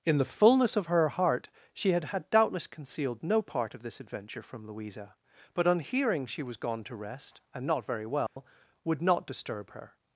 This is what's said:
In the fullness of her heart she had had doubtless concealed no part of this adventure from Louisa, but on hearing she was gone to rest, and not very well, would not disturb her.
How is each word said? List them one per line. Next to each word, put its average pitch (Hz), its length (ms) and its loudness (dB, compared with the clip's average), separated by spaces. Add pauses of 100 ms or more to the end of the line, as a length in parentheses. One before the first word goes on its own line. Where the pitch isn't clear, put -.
In 151 140 4
the 135 80 4
fullness 240 500 6
of 185 120 0
her 165 220 4
heart 147 400 0 (240)
she - 180 0
had 170 140 2
had - 260 -6
doubtless 214 340 4
concealed 135 560 -6
no 208 220 2
part 117 320 -4
of 113 80 -16
this 120 160 -10
adventure 107 420 -10
from 107 240 -12
Louisa, 104 480 -10 (400)
but 175 140 2
on 180 120 4
hearing 208 460 -2
she - 160 -8
was 123 160 -6
gone 113 280 -4
to 127 100 -12
rest, 107 460 -12 (120)
and 131 140 -6
not 143 180 0
very 110 220 -4
well, 131 360 -4 (400)
would 156 180 0
not 180 260 2
disturb 107 440 -8
her. - 220 -16 (220)